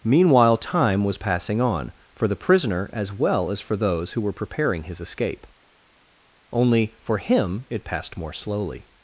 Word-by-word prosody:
Meanwhile 125 -4 +7
time 115 - +1
was 100 -2 -1
passing 95 +2 -1
on 110 - 0 0.2
for - - +1
the - - -1
prisoner, 110 - +2
as 100 -3 -5
well - - +1
as 100 0 -3
for 110 - -3
those 90 -5 -1
who 115 - -2
were 100 -1 -2
preparing 90 - -2
his 85 +1 -10
escape; 85 - -5 1.1
only 115 -2 +3
for 110 -2 -1
him 100 +5 0
it 115 -4 -5
passed - - -5
more - - -8
slowly. 105 -4 -6
105 Hz, 165 wpm, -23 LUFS, 95-120 Hz, 1.1 s, Meanwhile